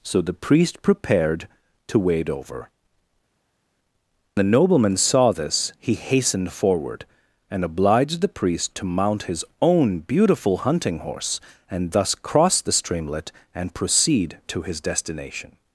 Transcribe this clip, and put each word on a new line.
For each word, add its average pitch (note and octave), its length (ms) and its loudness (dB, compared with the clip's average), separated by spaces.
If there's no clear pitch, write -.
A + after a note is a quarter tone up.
So - 180 0
the F2 120 -4
priest - 480 2
prepared E2+ 640 0
to A#2 120 2
wade E2 300 0
over. C2 400 -10
The G2+ 80 2
nobleman A#2 540 4
saw B2+ 340 4
this D2+ 500 -4
he A#2 140 -2
hastened G2+ 580 -2
forward, D#2 540 -2
and F#2+ 160 -4
obliged G#2+ 580 2
the G3+ 60 0
priest - 460 -4
to - 100 -8
mount G2 400 -2
his E2+ 200 -6
own C#3 380 4
beautiful C#3 580 2
hunting A#2+ 400 0
horse - 420 -8
and F2+ 220 -4
thus G2 240 0
cross - 440 2
the - 120 -4
streamlet D#2 580 -4
and F2 180 -6
proceed G2 680 0
to F2+ 140 -6
his E2 180 -8
destination. - 760 -8